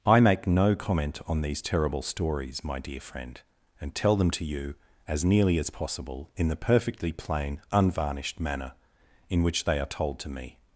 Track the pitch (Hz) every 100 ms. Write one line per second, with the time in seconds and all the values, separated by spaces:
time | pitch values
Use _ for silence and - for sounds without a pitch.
0 | - 117 113 95 - 90 101 101 - 87
1 | 73 - - 80 73 71 - 85 76 69
2 | - - 80 73 65 67 73 67 69 67
3 | - 65 64 62 _ _ _ _ 76 -
4 | 104 104 87 - 78 71 69 - _ _
5 | - 76 87 104 98 85 73 - 73 -
6 | 69 65 73 - 80 78 - 117 - -
7 | 85 - - 78 73 71 _ 104 95 82
8 | 76 69 - - 78 69 65 - _ _
9 | _ _ _ 87 85 - - 73 71 -
10 | 76 69 76 65 64 - _